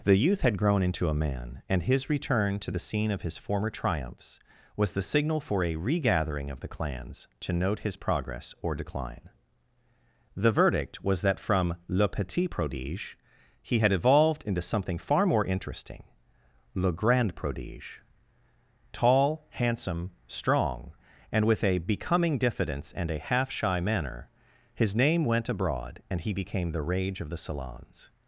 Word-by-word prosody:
The 100 -1 +7
youth 180 - +3
had 120 -6 +3
grown 100 0 +3
into 90 -2 0
a 75 - 0
man, 65 -4 -4
and 95 -3 +2
his 130 +6 +2
return 110 -9 +1
to 100 - -4
the 90 - -2
scene 105 +3 +1
of 100 - -3
his 85 -1 -3
former 100 +2 -2
triumphs 75 - -4 0.4
was 105 -3 +1
the 95 - -1
signal 150 +8 +2
for 100 -9 -1
a 85 -2 -1
regathering 80 - 0
of 70 -3 -9
the - - -7
clans 65 -6 -7
to - - -3
note 95 +4 0
his 100 -3 -3
progress 70 -11 -3
or - - -1
decline. 60 -3 -8 1.1
The 115 +4 +4
verdict - - +2
was 95 -3 +1
that 100 -1 +2
from 90 -4 +1
"Le 95 +2 +2
Petit 105 - -1
Prodige," 75 - -5 0.5
he 120 - 0
had 105 -2 +5
evolved 145 - +5
into 95 -4 -1
something 95 -1 0
far 145 - +2
more 110 - +3
interesting 95 0 -5 0.7
"Le 95 -1 +1
Grand 115 +3 +3
Prodige." - - -8 0.9
Tall, 140 +5 +4
handsome, 95 -7 -2 0.2
strong, - - 0 0.4
and 110 0 +2
with 110 0 +3
a 95 -4 +3
becoming 155 - +1
diffidence 115 - -1
and 85 -1 -3
a 75 - -3
half 130 - 0
shy 90 -7 0
manner, 85 - -2 0.4
his 105 -3 +2
name 155 +7 +4
went 115 0 +1
abroad, 95 - -3
and 90 -3 -3
he 105 - -3
became 95 -3 -3
the 80 -2 -3
rage 95 +3 -2
of 80 - -7
the 85 - -5
salons. 65 -6 -7
95 Hz, 160 wpm, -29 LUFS, 85-115 Hz, 1.1 s, The